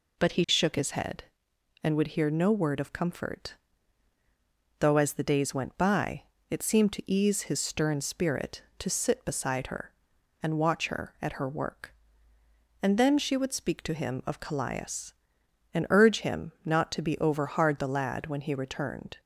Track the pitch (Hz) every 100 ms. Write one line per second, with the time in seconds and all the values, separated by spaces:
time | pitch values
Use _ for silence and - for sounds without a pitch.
0 | _ _ 170 - 175 - 160 - - -
1 | - - - _ _ _ _ _ 156 151
2 | 151 - 151 160 185 214 156 139 139 -
3 | 175 - - - - - _ _ _ _
4 | _ _ _ _ _ _ _ _ 151 147
5 | 147 - 143 143 143 139 123 - 185 190
6 | - - _ _ _ 160 - 220 208 -
7 | - 190 208 196 - 147 - - 156 147
8 | - - 170 131 - - _ _ 190 -
9 | - - - - 139 131 - - - _
10 | _ _ _ _ 160 156 160 160 - -
11 | - _ 151 - 135 151 - - - _
12 | _ _ _ _ _ _ _ _ 196 202
13 | 262 285 - 269 262 - - 160 - 147
14 | 123 127 - 147 - 143 120 104 - -
15 | - _ _ _ _ _ _ 170 - 190
16 | 220 208 147 80 165 _ 160 160 - -
17 | 156 - 160 151 139 - 156 143 135 139
18 | 131 117 160 143 143 135 135 - 139 50
19 | - -